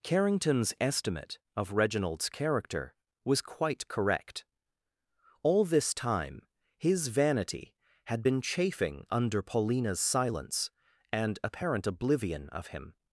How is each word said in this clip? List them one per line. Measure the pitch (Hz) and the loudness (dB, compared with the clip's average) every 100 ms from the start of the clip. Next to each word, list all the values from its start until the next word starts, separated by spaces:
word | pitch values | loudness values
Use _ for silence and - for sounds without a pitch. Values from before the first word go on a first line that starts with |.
Carrington's | - 180 202 202 160 131 110 - | 2 2 4 2 2 2 2 0
estimate | 131 - - 80 - - _ | -2 0 -2 -4 -8 -16 _
of | - 95 | -6 -2
Reginald's | 101 107 110 92 80 - | 2 2 2 -2 -2 -6
character | - 151 131 - 78 65 _ _ _ | -4 -2 -2 -2 -6 -6 _ _ _
was | 123 135 | 0 0
quite | - - 160 - - | 0 -4 -4 -4 -4
correct. | - 101 87 - - - _ _ _ _ _ _ _ _ _ | 0 2 2 0 -14 -14 _ _ _ _ _ _ _ _ _
All | 151 196 | 2 4
this | 185 160 - | 6 4 4
time | - 123 101 71 67 _ _ _ _ | -2 0 0 -2 -10 _ _ _ _
his | 160 185 143 | 2 2 2
vanity | 110 147 131 92 69 - _ _ _ | 2 4 2 0 -6 -10 _ _ _
had | - 117 | -6 0
been | 120 131 | 2 2
chafing | - - 185 - 85 71 - | -2 -2 -2 0 -4 -4 -4
under | 117 120 104 | -2 0 -2
Paulina's | - 117 107 127 113 90 | -2 0 2 0 0 -2
silence | - 131 127 85 60 - - _ _ _ _ | 0 0 0 -2 -6 -6 -6 _ _ _ _
and | 110 110 101 | -2 0 -2
apparent | - - 175 113 | -6 -4 -2 0
oblivion | 101 87 123 143 98 78 71 | 0 -2 2 2 0 -4 -6
of | 80 - | -8 -8
him. | 73 71 _ _ | -12 -12 _ _